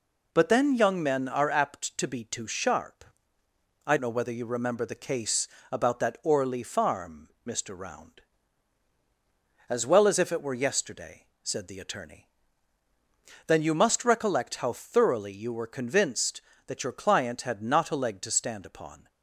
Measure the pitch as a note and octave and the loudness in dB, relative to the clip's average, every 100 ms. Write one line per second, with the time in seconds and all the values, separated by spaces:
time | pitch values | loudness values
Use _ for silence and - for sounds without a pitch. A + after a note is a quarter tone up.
0 | _ _ _ E3 - A#3 C#4+ B3 G3+ F#3 | _ _ _ 2 4 4 4 4 4 4
1 | D3 C3 C3 B2+ D3 D3 C#3+ - - - | 0 0 -2 0 2 2 0 -4 -8 -6
2 | D3 B2+ A2 - A2 - B3 G3+ - _ | -6 -8 -8 -10 -6 -2 0 0 -2 _
3 | - _ _ _ _ _ _ _ - D3+ | -20 _ _ _ _ _ _ _ 0 0
4 | B2 A#2 A#2+ A#2 A2+ A#2+ A#2+ A#2 A#2 B2 | 2 -2 -2 -4 -4 -2 -2 -2 -6 -6
5 | - C3 G#2+ - - - - B2+ B2 - | -4 -4 -2 -2 -4 -12 -8 0 0 2
6 | A#2+ - D#3+ D3 C3 B2 A2+ - G#3 G#2 | -2 0 2 2 2 -2 -2 0 2 0
7 | F2 D2+ D2+ _ A#2+ G#2 - F#2 F#2 D2+ | -6 -16 -20 _ -6 -6 -6 -12 -12 -14
8 | D#2+ - _ _ _ _ _ _ _ _ | -18 -20 _ _ _ _ _ _ _ _
9 | _ _ _ _ _ _ _ A#2+ B2 F#3 | _ _ _ _ _ _ _ -4 6 6
10 | G#3 F3 F3 E3 C#3+ B2 C3+ - - F2 | 8 4 0 0 -4 0 0 0 -4 -14
11 | D#2+ F2 _ _ - A2+ F#2 F#2+ F2 G#2 | -16 -20 _ _ -8 -6 -8 -12 -10 -10
12 | D#2+ E2 _ _ _ _ _ _ _ _ | -12 -18 _ _ _ _ _ _ _ _
13 | _ _ - - - D#3+ D#3 D#3+ A3 - | _ _ -20 -20 2 2 4 2 2 2
14 | B3 A3+ A3 D3 A#2 - B2+ A2 - A#3+ | 2 2 2 -2 -2 -4 -4 -4 0 4
15 | G#3+ A#2+ G2+ G2 A#2 A#2 A2+ - A#2+ F3 | 4 2 -4 -8 -6 -6 -8 -6 0 2
16 | F3 A2 - - _ _ - C3 C3 - | 2 0 -4 -6 _ _ -12 -6 -6 -2
17 | - F#3+ B2 B2 B2+ G#2 A2 D3+ D#3+ D3+ | 2 4 2 -4 -6 -6 2 2 2 -2
18 | B2 F#2+ A2+ - B2+ G#2+ F2 - D#2 D2 | -2 -4 -2 -2 -2 -8 -12 -14 -16 -16
19 | _ _ | _ _